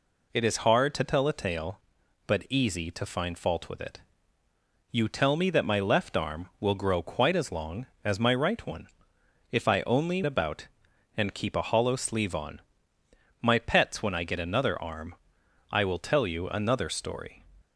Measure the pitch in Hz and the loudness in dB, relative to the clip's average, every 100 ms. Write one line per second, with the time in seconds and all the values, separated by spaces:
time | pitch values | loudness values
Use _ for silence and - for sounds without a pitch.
0 | _ _ _ 120 113 - 113 113 143 - | _ _ _ 2 2 4 6 6 4 0
1 | 170 147 143 - 95 82 80 98 _ _ | 0 2 0 0 -2 -2 -4 -8 _ _
2 | _ _ - 101 - 135 120 87 82 - | _ _ 0 0 2 0 2 0 -6 -6
3 | 101 - 87 - 95 85 - - - - | -6 -4 -4 -2 -2 -2 -4 -10 -10 -14
4 | _ _ _ _ _ _ _ _ _ 120 | _ _ _ _ _ _ _ _ _ -2
5 | 110 - 139 156 185 160 95 104 98 151 | 0 2 0 2 2 0 2 0 2 0
6 | - 95 78 78 92 _ 101 98 98 87 | 2 -4 -4 -8 -12 _ -2 0 0 0
7 | - - 135 180 135 85 78 92 131 _ | -2 0 2 2 -2 -6 -6 -8 -12 _
8 | 104 95 120 127 160 226 - - 101 _ | -4 2 2 2 0 -2 -8 -12 -14 _
9 | _ _ _ _ _ 123 - 101 - 127 | _ _ _ _ _ 0 2 2 2 0
10 | 165 180 151 135 80 76 - _ _ _ | 2 -2 0 0 -2 -6 -14 _ _ _
11 | _ - 101 - 107 - - 113 123 127 | _ -4 -2 -2 -4 -2 2 2 2 0
12 | - 113 101 85 73 - _ _ _ _ | -2 -2 -2 -4 -6 -14 _ _ _ _
13 | _ _ _ _ 117 117 - 185 - - | _ _ _ _ 2 2 4 2 2 -2
14 | 107 87 85 85 85 113 127 82 82 78 | -2 -2 -2 -4 0 0 0 -2 -6 -8
15 | 82 - _ _ _ _ _ 104 101 87 | -10 -14 _ _ _ _ _ 0 2 0
16 | - 151 104 82 92 104 107 123 80 - | 0 2 2 -2 -4 -2 0 0 -2 -6
17 | - - 50 - - - _ | -8 -10 -12 -16 -20 -20 _